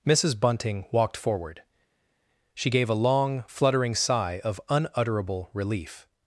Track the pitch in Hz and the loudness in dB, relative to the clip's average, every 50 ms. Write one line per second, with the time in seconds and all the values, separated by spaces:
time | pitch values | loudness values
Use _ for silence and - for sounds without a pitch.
0 | _ 147 156 - - 165 123 104 127 120 120 113 - 113 104 98 92 - - 113 | _ 4 4 4 4 0 0 2 2 2 2 0 -2 -4 -4 -4 -6 0 2 2
1 | 113 107 - - - 120 107 90 85 78 80 - - _ _ _ _ _ _ _ | 2 2 -2 -4 -2 -2 -2 -2 -4 -10 -12 -16 -20 _ _ _ _ _ _ _
2 | _ _ _ _ _ _ _ _ _ _ _ - - 131 117 127 123 110 110 107 | _ _ _ _ _ _ _ _ _ _ _ -4 -2 2 2 2 2 2 2 2
3 | 113 127 135 135 139 139 135 131 117 - - - 143 131 131 131 127 120 110 - | 2 2 4 2 2 0 -4 -6 -8 -12 -2 2 2 4 4 2 0 0 -2 -2
4 | - - 127 117 101 90 90 95 - 113 98 - - - 143 147 160 - - 120 | 0 0 0 0 0 -2 -6 -4 -4 -4 -6 -6 -4 -2 0 0 0 -2 -2 -2
5 | 117 117 110 107 98 92 98 92 92 - - 101 98 101 110 95 80 - - - | 0 0 0 -2 -2 -2 -6 -6 -6 -6 -4 -4 -2 -2 -2 -4 -6 -10 -16 -20
6 | - _ _ _ _ | -20 _ _ _ _